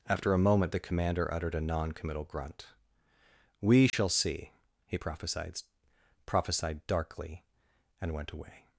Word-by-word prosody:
After 100 - +2
a 95 - +4
moment 100 -2 +5
the - - -1
commander 85 -1 -1
uttered 85 0 -3
a 80 - -2
non 80 0 -2
committal 75 -1 -7
grunt. - - -10 0.9
"We 125 +6 +9
shall 110 -6 +2
see," 85 - +1 0.4
he - - -3
prophesied - - -5 0.7
prophesied 80 -2 -1
darkly, 85 +2 -4 0.6
and 80 - -5
went 75 -1 -8
away. - - -15
85 Hz, 135 wpm, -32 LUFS, 80-95 Hz, 0.9 s, We